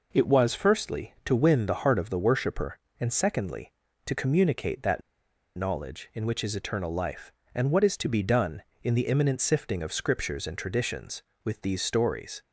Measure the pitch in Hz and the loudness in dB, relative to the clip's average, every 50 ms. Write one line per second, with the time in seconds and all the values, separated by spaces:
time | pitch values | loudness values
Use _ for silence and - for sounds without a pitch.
0 | _ _ - 180 120 - 139 135 120 117 - - - 196 214 - - - - 71 | _ _ 2 2 4 6 6 4 4 4 0 2 4 4 4 4 0 -6 -6 -6
1 | - - _ _ _ - 135 117 135 165 156 127 107 92 90 - - 139 123 98 | -6 -10 _ _ _ 0 2 4 6 4 4 4 2 0 -2 2 2 2 2 2
2 | 85 - 95 90 90 113 131 - - - - - 73 - - _ _ _ _ _ | 0 -2 -2 2 4 4 2 4 0 -4 -2 -2 -6 -6 -6 _ _ _ _ _
3 | 120 117 - - - 208 - - 101 90 64 55 - - _ _ _ _ _ _ | -4 -2 0 0 0 0 0 -2 -4 -4 -8 -10 -10 -14 _ _ _ _ _ _
4 | _ - 131 - - 127 143 180 190 165 127 - - 87 65 - - 101 90 - | _ -6 -4 -2 0 2 4 4 4 2 2 0 -2 -4 -4 -2 -2 -2 -2 -2
5 | - _ _ _ _ _ _ _ _ _ _ 90 92 95 92 73 73 67 76 - | -6 _ _ _ _ _ _ _ _ _ _ -4 -2 -2 -2 -4 -6 -10 -12 -14
6 | - - _ 117 110 113 117 - - 104 95 95 - - - 101 90 82 85 90 | -16 -12 _ -4 -4 -2 -2 -2 -4 -4 -4 -6 -6 -4 -4 -4 -4 -2 -2 -2
7 | 90 80 - - - - _ _ _ _ _ - 127 139 151 190 208 202 - - | -2 -4 -6 -8 -16 -20 _ _ _ _ _ -2 0 2 4 4 4 2 2 0
8 | - 156 117 107 95 98 120 123 101 82 76 - - _ _ _ _ 123 117 123 | -4 0 0 0 2 2 2 2 2 0 -4 -10 -16 _ _ _ _ 0 2 2
9 | - - 127 143 147 143 131 123 - - 156 147 - - 104 87 80 78 - - | 2 2 2 2 2 2 0 0 0 0 0 -2 0 -4 -4 -4 -4 -4 -6 -4
10 | - - - - - - 73 69 - 80 82 - - 90 98 120 - - - 65 | 0 0 0 0 -2 -6 -6 -6 -6 -8 -8 -8 -8 -2 -2 -2 -2 -2 -6 -8
11 | 53 - - - _ _ _ _ _ 107 107 _ - 98 95 90 - - - 113 | -10 -14 -16 -16 _ _ _ _ _ -6 -6 _ -4 -4 -4 -2 -4 -2 0 0
12 | 120 104 - 55 - - - - _ _ | 0 0 -2 -4 -10 -14 -16 -16 _ _